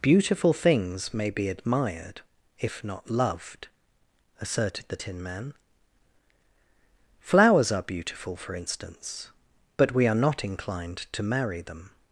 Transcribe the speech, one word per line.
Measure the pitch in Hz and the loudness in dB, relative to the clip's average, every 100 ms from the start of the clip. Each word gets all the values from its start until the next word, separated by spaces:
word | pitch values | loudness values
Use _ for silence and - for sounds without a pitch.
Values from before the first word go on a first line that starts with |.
"Beautiful | 131 185 - 190 175 | 6 6 4 2 2
things | 151 175 135 90 92 - | 4 4 4 0 -6 -6
may | 110 107 | -4 -2
be | 98 98 | -2 -4
admired, | 92 120 127 123 82 78 - _ _ _ _ | -2 0 0 0 -4 -12 -16 _ _ _ _
if | 120 - | -6 -4
not | 104 92 - | -10 -10 -4
loved," | 117 120 85 - - - _ _ _ _ _ _ _ | 0 0 -2 -12 -18 -20 _ _ _ _ _ _ _
asserted | 104 - 104 - - | -6 -2 -2 -4 -12
the | |
Tin | - - 90 | -10 -10 -10
Man. | 90 92 131 - _ _ _ _ _ _ _ _ _ _ _ _ _ _ _ _ | -10 -10 -12 -14 _ _ _ _ _ _ _ _ _ _ _ _ _ _ _ _
"Flowers | - 180 226 185 117 | 4 8 8 8 4
are | 98 | 0
beautiful, | - 90 - - - 87 | -4 -6 -6 -10 -10 -8
for | - | -8
instance, | 90 85 - 87 82 - - - _ _ _ _ - | -8 -8 -10 -12 -12 -12 -12 -16 _ _ _ _ 0
but | 131 | 2
we | 127 120 | 4 4
are | 110 | 4
not | 143 139 | 2 0
inclined | 101 95 - 92 85 87 - | -6 -6 -6 -6 -8 -10 -10
to | - | -6
marry | 104 127 120 87 | -2 -2 -2 -6
them. | 87 82 95 _ _ | -10 -16 -18 _ _